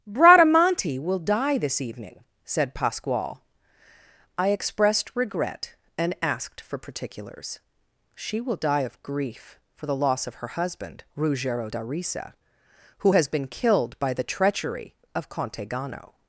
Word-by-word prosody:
"Bradamante 325 Hz, -, +8 dB
will 185 Hz, +6 st, -2 dB
die 240 Hz, -, +1 dB
this 145 Hz, -, 0 dB
evening," 115 Hz, -4 st, -10 dB, 0.2 s
said -, -, -1 dB
Pasquale. -, -, -3 dB, 0.9 s
I 180 Hz, +1 st, 0 dB
expressed 210 Hz, +2 st, +1 dB
regret, 250 Hz, -2 st, -3 dB, 0.2 s
and 170 Hz, +2 st, -1 dB
asked -, -, -2 dB
for -, -, -9 dB
particulars. -, -, -10 dB, 0.6 s
"She 220 Hz, +1 st, -5 dB
will 240 Hz, -2 st, -3 dB
die 145 Hz, -4 st, 0 dB
of 130 Hz, -, -7 dB
grief 140 Hz, -4 st, -7 dB, 0.2 s
for 150 Hz, -, -11 dB
the 140 Hz, -1 st, -1 dB
loss 130 Hz, -2 st, +1 dB
of -, -, -10 dB
her 120 Hz, -, -9 dB
husband, 175 Hz, +4 st, -6 dB
Ruggiero 130 Hz, -6 st, -2 dB
da 115 Hz, +2 st, -6 dB
Risa, 150 Hz, +11 st, -6 dB, 0.6 s
who 195 Hz, -2 st, +4 dB
has 165 Hz, -7 st, +4 dB
been 140 Hz, -3 st, -3 dB
killed 190 Hz, -, +1 dB
by 135 Hz, -2 st, 0 dB
the 130 Hz, 0 st, -3 dB
treachery 200 Hz, -, -1 dB, 0.2 s
of -, -, -5 dB
Conte -, -, -6 dB
Gano." -, -, -8 dB
170 Hz, 140 wpm, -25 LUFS, 135-215 Hz, 0.9 s, Bradamante